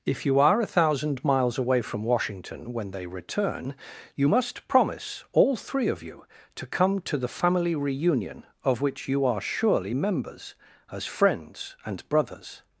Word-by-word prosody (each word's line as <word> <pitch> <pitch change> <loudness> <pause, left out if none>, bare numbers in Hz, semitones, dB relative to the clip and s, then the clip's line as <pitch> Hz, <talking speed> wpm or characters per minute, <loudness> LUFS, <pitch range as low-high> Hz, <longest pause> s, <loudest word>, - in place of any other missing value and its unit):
If 135 - -3
you 135 -1 +4
are 150 +10 +6
a 225 - -1
thousand 150 -5 +2
miles 130 -4 +2
away 125 -1 +2
from 110 -1 -5
Washington 115 0 -3
when 110 -4 -5
they 95 -1 -7
return, 125 - -4 0.4
you 140 0 +3
must 245 - +1
promise, - - +1
all 270 -3 +5
three 270 +2 -2
of - - -3
you, - - -13 0.3
to - - -8
come 195 +1 +2
to 150 - -2
the 125 -2 -2
family 175 +4 +1
reunion, 140 - -1 0.2
of 130 -1 +1
which 140 -1 -2
you 135 0 +1
are 120 -6 +1
surely 115 - +1
members, 145 - -3 0.4
as - - -6
friends - - 0
and - - -7
brothers. - - -1
135 Hz, 165 wpm, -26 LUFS, 120-170 Hz, 0.4 s, are